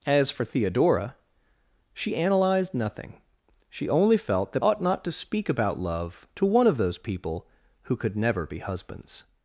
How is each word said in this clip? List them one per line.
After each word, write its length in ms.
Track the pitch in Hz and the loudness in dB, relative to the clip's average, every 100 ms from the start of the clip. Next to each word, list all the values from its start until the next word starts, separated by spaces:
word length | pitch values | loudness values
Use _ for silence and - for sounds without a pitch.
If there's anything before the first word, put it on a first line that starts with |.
As 260 | - 143 139 | 2 2 2
for 120 | - | -2
Theodora, 720 | 117 135 98 101 170 98 104 - _ _ _ _ _ _ _ | -4 0 0 2 2 2 -2 -12 _ _ _ _ _ _ _
she 220 | - 208 | -10 -4
analyzed 580 | 147 175 196 190 190 180 | -2 2 2 4 2 0
nothing, 480 | 123 107 - - - _ _ _ _ _ | -2 -2 -4 -14 -16 _ _ _ _ _
she 180 | - - | -8 0
only 300 | 143 208 226 | 2 4 2
felt 340 | - 95 98 | 2 -2 0
that 100 | - | 0
ought 240 | 208 208 | 2 2
not 200 | 180 185 | 0 -2
to 80 | 175 | -4
speak 360 | - - 214 208 | -8 -4 -4 -2
about 300 | 123 101 - | 0 0 -2
love 480 | 90 82 85 - - | -4 -4 -6 -10 -20
to 100 | - | -2
one 220 | 196 226 240 | 2 4 4
of 100 | 131 | 4
those 220 | 92 - | 0 -2
people 480 | - 92 85 82 _ _ _ _ | -8 -6 -6 -8 _ _ _ _
who 120 | - 127 | -6 -2
could 200 | 110 104 | -2 0
never 280 | 117 101 | -2 -2
be 140 | 78 80 | -6 -8
husbands. 680 | - 92 - - - - - _ | -8 -8 -10 -16 -16 -18 -20 _